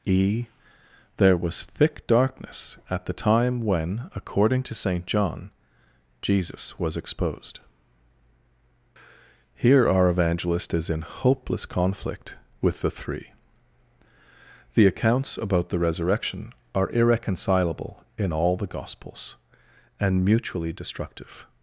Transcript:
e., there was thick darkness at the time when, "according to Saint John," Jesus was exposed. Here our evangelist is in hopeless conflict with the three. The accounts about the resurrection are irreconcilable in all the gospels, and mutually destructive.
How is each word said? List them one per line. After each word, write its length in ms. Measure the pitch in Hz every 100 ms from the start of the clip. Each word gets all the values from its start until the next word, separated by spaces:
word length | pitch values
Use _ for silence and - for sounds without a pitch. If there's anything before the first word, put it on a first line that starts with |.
e., 420 | - 92 95 113 120 _ _ _ _ - _ -
there 200 | 95 90
was 260 | 87 -
thick 440 | - - 151 - -
darkness 720 | 117 131 - - - - - -
at 160 | 92
the 80 | -
time 480 | - 107 113 123 123
when, 480 | 113 87 82 107 135
"according 480 | - - - 107 127
to 120 | 131
Saint 300 | 113 101 87
John," 460 | 90 107 95 - 90 _ _ _ _ _ _ _
Jesus 580 | - 101 87 - - -
was 180 | 82 85
exposed. 640 | - - 85 - - - _ _ _ _ _ _ _ _ _ _ _ _ _ - - - - _ _
Here 340 | _ 120 135 110
our 220 | 95 92
evangelist 640 | 87 82 85 87 85 -
is 160 | 85 82
in 120 | 80
hopeless 680 | 80 - 127 - - - -
conflict 680 | - 90 95 - - - - _ _
with 200 | 92 -
the 80 | 80
three. 420 | - - 69 - _ _ _ _ _ _ _ _ _ _ - - - _
The 140 | - 101
accounts 500 | - 113 127 139 -
about 320 | 98 92 87
the 100 | 87
resurrection 760 | 85 85 85 104 - 87 - - _
are 180 | 95 95
irreconcilable 1160 | 117 117 113 - 90 - 95 87 78 - - _ -
in 140 | 98
all 240 | 78 85
the 180 | 90 101
gospels, 640 | 76 - - - - - - _ _ _ _ _ _
and 240 | 98 92
mutually 480 | 92 113 - 90 82
destructive. 760 | 80 82 - 76 - - - - _